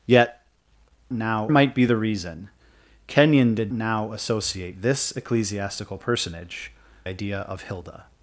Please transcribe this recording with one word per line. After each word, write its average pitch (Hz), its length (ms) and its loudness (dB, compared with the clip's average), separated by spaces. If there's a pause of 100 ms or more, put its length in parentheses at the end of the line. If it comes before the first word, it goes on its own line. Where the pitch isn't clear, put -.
Yet, 120 280 6 (800)
now 110 380 -2
might 139 240 6
be 123 120 4
the 117 120 4
reason, 98 520 -4 (580)
Kenyon 139 480 6
did 107 180 -2
now 110 400 -2
associate 95 680 -6
this 131 340 -2
ecclesiastical 101 840 -4
personage 85 760 -6 (320)
idea 98 360 -6
of 95 220 -10
Hilda. - 420 -14 (180)